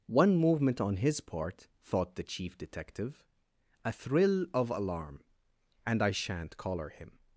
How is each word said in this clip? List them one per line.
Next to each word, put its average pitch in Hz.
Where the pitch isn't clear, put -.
"One 175
movement 156
on 98
his 139
part," -
thought 90
the 90
chief -
detective, -
"a 117
thrill 185
of 123
alarm; 92
and 113
I 101
shan't 85
collar 87
him." -